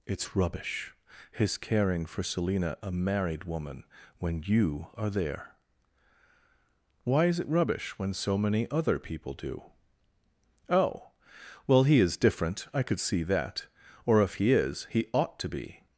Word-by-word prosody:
It's - - -5
rubbish, 90 -4 -2 0.4
his - - 0
caring 95 -6 0
for 85 +4 -6
Selina 90 -2 -1
a 100 -3 -6
married 90 -2 -1
woman 75 -6 -8 0.3
when 85 -3 -3
you 85 -7 +1
are 105 -1 -2
there.' 95 -8 -4 1.5
'Why 140 +7 +4
is 175 0 +2
it - - -3
rubbish 165 +3 0
when 95 -1 -3
so 100 +1 -1
many 105 +2 +1
other 160 +2 +1
people 80 -1 -9
do?' - - -9 1.1
'Oh, - - +2 0.6
well, 130 -1 +8
he 145 0 +7
is 85 -7 +4
different 85 +5 +1
I 140 -2 +1
could - - -2
see 95 -7 0
that; 95 +3 -2 0.4
or 110 -3 +7
if 100 - +1
he 105 +6 +3
is - - +2
he 115 -1 0
ought - - +1
to - - -4
be!' - - -9
95 Hz, 150 wpm, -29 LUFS, 85-115 Hz, 1.5 s, well